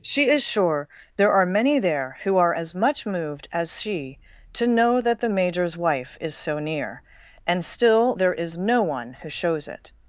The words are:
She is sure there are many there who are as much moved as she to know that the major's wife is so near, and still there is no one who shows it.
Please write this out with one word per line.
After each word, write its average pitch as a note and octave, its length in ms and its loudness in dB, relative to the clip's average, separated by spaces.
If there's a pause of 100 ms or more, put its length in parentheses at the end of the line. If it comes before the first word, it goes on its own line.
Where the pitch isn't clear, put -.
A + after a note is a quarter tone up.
She C#4 260 0
is C#4+ 140 4
sure D#3+ 440 0 (300)
there G3+ 140 4
are F#3+ 140 4
many A3+ 320 2
there C#3+ 460 -2
who G3 140 2
are F3 180 4
as E3 200 -6
much A3+ 320 -2
moved D#3+ 460 -6
as E3+ 300 -2
she D3 400 -6 (340)
to A#3+ 140 0
know A#3+ 340 4
that A#3 200 0
the A#3+ 80 0
major's F3+ 460 0
wife D3+ 460 -2
is D#3 140 -4
so D3+ 240 -2
near, C#3+ 420 -6 (460)
and F3 180 0
still A#3 480 4
there F#3 220 2
is E3 240 -6
no A3 260 2
one C3 300 -4 (100)
who D#3+ 60 -10
shows D#3+ 400 -2
it. - 240 -16 (160)